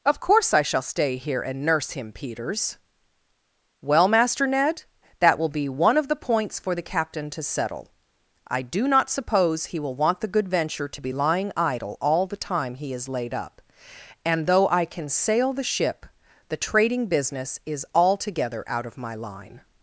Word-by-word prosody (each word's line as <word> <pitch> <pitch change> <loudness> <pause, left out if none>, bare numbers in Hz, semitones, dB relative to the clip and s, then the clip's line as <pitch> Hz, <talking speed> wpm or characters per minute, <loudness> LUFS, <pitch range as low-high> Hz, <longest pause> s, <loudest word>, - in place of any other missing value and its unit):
"Of 290 +1 +3
course 415 +3 +5
I 150 - +6
shall 145 - 0
stay 130 0 -1
here 130 0 -3
and 135 +1 -6
nurse 155 -2 +2
him, 125 -8 -8
Peters." 120 - -4 1.1
"Well, 150 +6 +6
Master 240 +5 +4
Ned, 275 +5 +1 0.3
that - - +7
will 160 0 0
be 145 -2 -3
one 145 - +4
of 305 -2 +2
the 300 - +1
points 225 -6 -1
for 185 - -3
the 175 - -4
captain 160 -3 -4
to 155 +1 -8
settle. - - -4 0.6
I 130 +1 -2
do 185 - -2
not 265 -1 +4
suppose 185 -12 +1
he 170 - -6
will 145 -3 -5
want 155 +7 +1
the 220 - -2
Good 215 0 0
Venture 160 -5 -1
to 145 0 -12
be 130 -1 -5
lying 165 +9 0
idle 125 -11 -1
all 160 +6 +2
the 205 - -8
time 155 -12 -3
he 135 0 -8
is 125 +1 -6
laid 125 -2 -5
up; - - -8 0.6
and 165 -1 +1
though 190 +2 +5
I 175 -1 +3
can 165 -2 -9
sail 230 - +2
the 270 0 -4
ship, - - -1 0.4
the - - -5
trading 230 +3 +2
business 140 -5 -2
is 150 -3 -5
altogether 175 - +1
out 120 0 -3
of 115 - -14
my 115 -3 -8
line. 100 -3 -13
160 Hz, 190 wpm, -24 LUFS, 135-205 Hz, 1.1 s, that